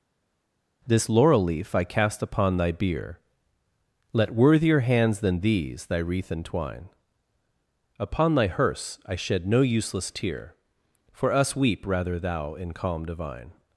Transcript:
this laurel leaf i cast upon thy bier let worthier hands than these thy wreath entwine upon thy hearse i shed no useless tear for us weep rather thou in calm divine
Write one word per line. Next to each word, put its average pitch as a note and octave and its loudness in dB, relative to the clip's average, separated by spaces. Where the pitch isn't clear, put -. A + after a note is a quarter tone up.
this A2+ 2
laurel A#2 6
leaf E2+ -2
i F2+ 2
cast G#2+ -2
upon F#2+ 0
thy E2+ 0
bier E2 -4
let A2 0
worthier D3+ 6
hands A#2 2
than F2+ 0
these F2 -2
thy E2+ -4
wreath F2 -4
entwine D#2+ -6
upon D#3 0
thy A#2 4
hearse - -4
i G2 -4
shed F2+ -4
no A#2 4
useless A2+ -2
tear C#2 -8
for B2+ -2
us C3+ 0
weep C3 0
rather F2+ -2
thou D#2+ -4
in E2+ -8
calm E2 -4
divine D#2+ -10